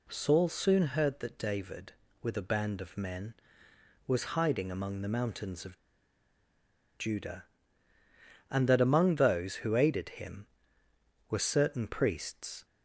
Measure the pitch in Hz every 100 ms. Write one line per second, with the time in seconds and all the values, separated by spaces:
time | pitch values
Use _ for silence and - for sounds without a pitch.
0 | - - - 156 175 - - 190 156 151
1 | 147 139 120 - 107 101 90 90 95 _
2 | _ _ 120 104 92 107 104 98 92 -
3 | 98 92 107 - _ _ - - _ _
4 | - 127 - 165 165 117 92 92 98 98
5 | 101 117 120 - 98 90 92 - _ _
6 | _ _ _ _ _ _ _ _ _ _
7 | 113 104 - 92 - _ _ _ _ _
8 | _ _ - - _ 135 127 127 127 151
9 | 185 160 131 87 92 - 113 113 151 107
10 | 87 - 90 98 - _ _ _ _ _
11 | _ _ _ 104 - 147 147 127 107 -
12 | 120 78 - - - - - _